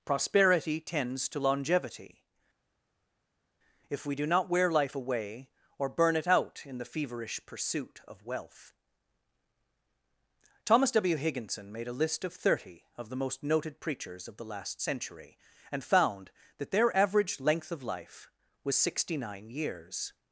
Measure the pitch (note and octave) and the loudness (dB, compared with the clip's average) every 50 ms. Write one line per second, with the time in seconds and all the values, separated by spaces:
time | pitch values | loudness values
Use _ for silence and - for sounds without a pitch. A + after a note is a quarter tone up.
0 | _ - C#3+ C#3 - - - G3 G3 F#3 F3+ D#3+ - D#3+ D3+ D#3+ _ - E3+ D3+ | _ 0 0 0 0 2 4 6 6 8 6 4 2 -2 -4 -4 _ -4 -2 -2
1 | B2+ B2 B2+ C3 - - - D3 C3+ C3+ C#3 C#3+ C#3 C#3 F3 F3+ C#3+ A#2+ - - | -2 -2 -4 -4 -6 -4 -4 2 2 2 2 2 2 2 2 2 2 -2 -10 -12
2 | G2 - - _ _ _ _ _ _ _ _ _ _ _ _ _ _ _ _ _ | -16 -16 -18 _ _ _ _ _ _ _ _ _ _ _ _ _ _ _ _ _
3 | _ _ _ _ _ _ _ _ _ _ _ _ _ _ _ _ _ _ D3 C#3 | _ _ _ _ _ _ _ _ _ _ _ _ _ _ _ _ _ _ -8 -4
4 | - D3 C#3+ C3+ D3 D#3 E3+ F#3 E3 F#3 F3 F3+ F#3 F3 E3+ D3+ C#3+ C#3 - C#3 | -4 -4 -2 -2 0 2 2 2 2 2 2 2 2 4 4 2 2 2 -2 -6
5 | B2 B2+ B2+ A#2 G#2+ G2+ G#2+ B2 C#3 _ _ _ _ _ _ - C#3+ C3+ A2 - | -2 -2 -2 -2 -2 -4 -8 -10 -14 _ _ _ _ _ _ -4 -4 -4 2 4
6 | E3 E3 D#3+ D#3+ - F3 F#3 E3 A2+ E2+ _ - - C#3+ C3 B2 A#2+ - - D#3 | 4 4 4 2 2 4 2 2 2 0 _ -14 -12 -10 -8 -8 -8 -6 -4 -4
7 | D3 A#2+ A#2+ A#2 A2+ A2 - - _ - B2 A2+ - - - D#3 C3 - _ - | -4 -4 -4 -8 -6 -6 -8 -10 _ -12 -10 -8 -6 -4 -4 -4 -4 -6 _ -20
8 | - - G#2+ F#2+ G2+ A2+ B2+ A#2 F2 D#2+ - - - - _ _ _ _ _ _ | -18 -18 -18 -14 -8 -6 -6 -6 -6 -10 -18 -20 -20 -20 _ _ _ _ _ _
9 | _ _ _ _ _ _ _ _ _ _ _ _ _ _ _ _ _ _ _ _ | _ _ _ _ _ _ _ _ _ _ _ _ _ _ _ _ _ _ _ _
10 | _ _ _ _ _ _ _ _ _ _ _ _ _ - G#3+ B3+ C4 - - A3 | _ _ _ _ _ _ _ _ _ _ _ _ _ 6 6 6 6 4 4 2
11 | F#3 F3+ E3 C#3 C#3 D#3+ B2+ B2+ A2+ G#2 - - G2+ G2+ G#2+ A2+ A#2 B2 B2 B2+ | 4 4 0 2 0 -2 -2 -2 -6 -6 -8 -8 -8 -10 -8 -8 -6 -6 0 0
12 | D#3 D#3 - - - F3 - - - G3+ E3+ - - G2 F2 - _ _ _ - | 0 0 0 -4 -6 -8 -8 0 2 2 2 2 0 -14 -18 -18 _ _ _ -12
13 | A#2 A2 B2+ C3 C3+ B2+ - - - C#3+ D#3 D#3+ D3+ D#3+ C#3+ _ - E3 C#3 _ | -10 -8 -4 -4 -4 -4 -4 -6 0 0 0 2 0 -4 -12 _ -6 -6 -6 _
14 | - F#2+ F2+ F2+ - - G2+ - A#2 A2 G#2+ G2+ F#2 - - - - D#3+ C#3 B2 | -8 -12 -12 -12 -12 -16 -14 -12 -10 -8 -8 -8 -8 -10 -8 -6 -4 -4 -4 -4
15 | - - F2+ D#2+ D2+ C#2+ - _ _ _ _ _ - - - C#3 B2+ - G3 F#3 | -6 -10 -10 -14 -16 -18 -20 _ _ _ _ _ -12 -8 -8 -8 0 4 6 6
16 | E3 A#2+ G2+ G2 F#2+ - _ _ - _ _ _ C#3 - - G3+ A#3+ A#3 G3 F#3+ | 6 4 0 -6 -14 -18 _ _ -20 _ _ _ -4 0 2 2 2 4 4 4
17 | G3+ F#3 F#3+ G#3+ G#3 E3+ - - C3 D3+ D#3 E3 D3+ - F3 C#3+ C3 A2+ F#2 F2+ | 2 6 4 2 2 2 -4 0 2 2 2 2 -2 -6 -8 -6 -4 -6 -6 -6
18 | E2+ - - - - _ _ _ _ _ _ _ _ C#3 C3+ - - F3 - - | -8 -14 -18 -20 -20 _ _ _ _ _ _ _ _ -2 0 0 0 0 0 -4
19 | - - E3+ D3 A#2+ G#2 G2+ G2 G#2+ A2 A#2+ D3 D#3+ B2+ F#2 E2+ D#2+ F2 F2+ - | -4 -4 -4 -4 -4 -6 -8 -10 -12 -10 -6 -4 -4 -4 -4 -6 -12 -12 -10 -8
20 | - - _ _ _ _ | -8 -10 _ _ _ _